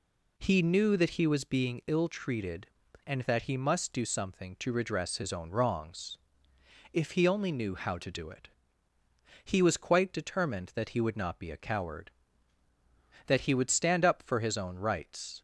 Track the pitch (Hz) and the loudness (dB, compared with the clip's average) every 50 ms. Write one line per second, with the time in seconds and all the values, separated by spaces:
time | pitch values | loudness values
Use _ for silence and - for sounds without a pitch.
0 | _ _ _ _ _ _ _ _ - - 196 185 165 170 175 196 214 214 202 185 | _ _ _ _ _ _ _ _ 2 4 4 4 6 4 4 4 4 4 4 4
1 | 175 - - - 170 156 147 139 139 _ 135 131 127 123 120 117 _ - 156 160 | 2 2 2 0 2 2 2 2 0 _ 0 0 0 0 -2 -6 _ -2 0 0
2 | 170 165 - - - - 123 110 95 90 85 87 - _ _ _ _ _ - - | 0 0 -4 -8 -4 -4 -2 -2 -2 -4 -6 -8 -10 _ _ _ _ _ -20 -20
3 | _ - 139 127 123 - 120 117 - - 135 127 135 143 170 180 - - - 127 | _ -4 -4 -2 0 0 0 0 0 -2 -4 -2 0 0 0 0 -2 -4 -2 -4
4 | 117 - - 117 98 98 - - 98 92 92 _ - 131 117 120 113 - 110 92 | -2 -2 -2 -4 -4 -6 -8 -12 -12 -12 -10 _ -4 -2 -2 -2 -2 0 -2 -2
5 | 87 - - - 101 92 98 87 82 82 92 117 127 120 95 78 78 82 87 - | -2 -2 -4 -6 -6 -6 -6 -6 -6 -4 0 2 2 2 0 -2 -6 -10 -14 -14
6 | - - - _ _ _ _ _ _ _ _ _ _ _ - - - - - 170 | -12 -12 -14 _ _ _ _ _ _ _ _ _ _ _ -20 -20 -20 -4 -2 -2
7 | 151 - - 185 175 175 190 214 202 185 156 123 113 101 92 - - 107 90 87 | -2 0 2 4 4 4 4 2 -2 -2 -2 -2 -2 -4 -4 -4 -4 -4 -4 -4
8 | - 95 82 - 80 80 - - - - _ _ _ _ _ _ _ _ _ _ | -6 -8 -8 -8 -10 -10 -12 -16 -20 -20 _ _ _ _ _ _ _ _ _ _
9 | _ _ _ _ _ _ - - _ - - 190 180 170 - - - - 175 180 | _ _ _ _ _ _ -20 -20 _ 0 4 6 6 6 4 2 2 4 4 4
10 | 190 185 - 160 - - - 190 180 151 110 92 92 - - 113 110 - - 123 | 4 2 -4 -8 -8 -4 -4 -2 -2 -2 -2 -4 -6 -6 -4 -4 -4 -2 0 0
11 | 113 113 107 107 95 85 - _ 90 82 78 - - - 110 104 90 82 76 73 | 0 2 0 0 -4 -4 -4 _ -8 -10 -10 -10 -4 -4 -2 -2 -2 -4 -8 -10
12 | - - _ _ _ _ _ _ _ _ _ _ _ _ _ _ _ _ _ _ | -14 -16 _ _ _ _ _ _ _ _ _ _ _ _ _ _ _ _ _ _
13 | _ _ - - - - 135 127 - - 139 123 127 - - - - 165 180 180 | _ _ -20 -20 -2 0 0 0 2 2 2 2 2 0 0 0 2 2 2 4
14 | 180 175 - - - - 147 110 113 110 101 107 95 90 90 90 98 110 101 80 | 4 4 4 2 -2 -2 0 0 0 0 -2 -2 -4 -6 -8 -4 -2 -2 -2 -2
15 | 73 _ - - - - - - | -4 _ -14 -14 -14 -12 -12 -14